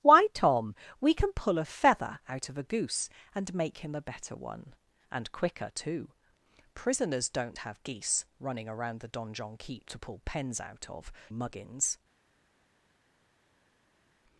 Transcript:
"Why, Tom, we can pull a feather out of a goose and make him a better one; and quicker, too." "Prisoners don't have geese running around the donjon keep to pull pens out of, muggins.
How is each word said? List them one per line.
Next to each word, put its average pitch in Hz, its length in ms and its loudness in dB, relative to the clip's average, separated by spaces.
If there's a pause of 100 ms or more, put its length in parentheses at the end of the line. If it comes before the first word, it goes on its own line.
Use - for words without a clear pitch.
"Why, 311 300 12
Tom, 117 400 4 (260)
we 302 140 4
can 392 180 2
pull 180 280 0
a 156 60 -2
feather - 640 2
out 131 220 -8
of 139 80 -10
a 143 60 -8
goose 196 440 -2 (280)
and 190 180 -4
make 170 260 -2
him 151 140 -8
a 147 80 -4
better - 340 -10
one; - 380 -12 (380)
and 117 200 -6
quicker, - 440 -4
too." 156 340 -6 (640)
"Prisoners 185 560 -2
don't 120 300 -4
have - 260 -12
geese - 420 -4 (140)
running 120 300 -6
around 113 320 -6
the 120 80 -12
donjon 110 480 -10
keep - 320 -12
to 117 100 -12
pull 101 260 -12
pens 131 360 -4
out - 280 -14
of, - 220 -12 (160)
muggins. 113 720 -6 (2500)